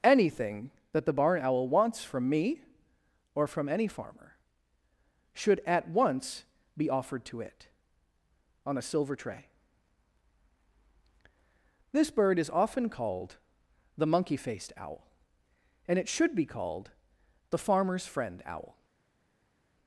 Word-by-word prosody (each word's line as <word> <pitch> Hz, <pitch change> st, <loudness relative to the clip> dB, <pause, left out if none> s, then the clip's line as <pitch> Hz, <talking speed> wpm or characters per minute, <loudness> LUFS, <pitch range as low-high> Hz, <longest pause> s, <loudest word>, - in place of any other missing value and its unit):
Anything 145 Hz, -, +5 dB, 0.2 s
that 155 Hz, -, +1 dB
the 160 Hz, -, +2 dB
barn 155 Hz, +5 st, +4 dB
owl 130 Hz, 0 st, +1 dB
wants 220 Hz, -, +3 dB
from 130 Hz, -2 st, -3 dB
me, 190 Hz, -, +1 dB, 0.7 s
or 150 Hz, 0 st, +2 dB
from 145 Hz, -1 st, -4 dB
any 220 Hz, +8 st, +1 dB
farmer, 195 Hz, -, -14 dB, 1.0 s
should 200 Hz, -2 st, +3 dB
at 175 Hz, 0 st, +2 dB
once 265 Hz, +7 st, +1 dB, 0.3 s
be 155 Hz, -1 st, -1 dB
offered 130 Hz, -2 st, -3 dB
to -, -, -11 dB
it, -, -, -13 dB, 1.0 s
on 140 Hz, 0 st, -2 dB
a -, -, -4 dB
silver 145 Hz, +2 st, -1 dB
tray. -, -, -10 dB, 2.5 s
This 310 Hz, +1 st, +4 dB
bird 195 Hz, -, +4 dB
is 165 Hz, -1 st, +1 dB
often 225 Hz, +8 st, +2 dB
called 90 Hz, -, -6 dB, 0.6 s
the 155 Hz, -, +2 dB
Monkey 170 Hz, -1 st, +2 dB
Faced 135 Hz, -, -8 dB
Owl, -, -, -13 dB, 0.8 s
and 175 Hz, +1 st, +2 dB
it -, -, -5 dB
should 330 Hz, +1 st, +3 dB
be -, -, +1 dB
called -, -, -8 dB, 0.6 s
the -, -, 0 dB
Farmer's 190 Hz, -2 st, +1 dB
Friend 90 Hz, 0 st, -6 dB
Owl. -, -, -12 dB
160 Hz, 125 wpm, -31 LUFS, 140-210 Hz, 2.5 s, Anything